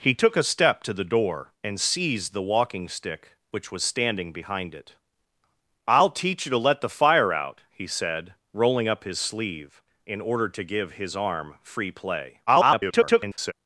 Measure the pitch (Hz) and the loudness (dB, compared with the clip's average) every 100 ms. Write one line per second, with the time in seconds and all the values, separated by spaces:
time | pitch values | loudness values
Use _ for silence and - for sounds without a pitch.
0 | 135 123 226 180 147 - 165 - - 98 | 0 4 4 4 0 4 4 4 -6 -6
1 | 90 113 101 76 67 _ 110 98 - 180 | 0 2 0 -4 -12 _ -8 -4 -2 -2
2 | 175 113 87 101 95 107 120 98 87 - | -2 -4 -4 -6 0 2 2 -4 -10 -10
3 | 92 78 - _ _ 107 - - - - | -10 -10 -14 _ _ -10 -10 -6 -4 -2
4 | 120 101 85 82 82 98 87 73 - _ | -2 -2 -8 -10 -8 -8 -8 -12 -20 _
5 | _ _ _ _ _ _ _ _ - 123 | _ _ _ _ _ _ _ _ 2 6
6 | 185 - 180 180 147 123 127 143 113 - | 6 2 -4 -4 -2 2 2 0 -4 2
7 | 147 160 104 78 71 - _ - 90 - | 4 4 4 0 -4 -10 _ -14 -8 -6
8 | 87 80 90 _ _ 104 120 127 110 110 | -4 -6 -10 _ _ 0 2 2 0 -2
9 | 98 87 - 110 110 80 73 _ _ _ | -6 -6 -6 -4 -6 -8 -14 _ _ _
10 | - 101 110 120 107 101 87 104 92 - | -12 -8 -4 -2 -2 -4 -6 -4 -4 -8
11 | 95 95 101 82 76 - - - 95 - | -8 -4 -2 -4 -8 -16 -12 -8 -8 -8
12 | 95 82 65 _ - 139 202 120 95 - | -6 -6 -8 _ 4 6 6 4 2 2
13 | 233 233 104 - - - | 4 2 0 -6 -8 -8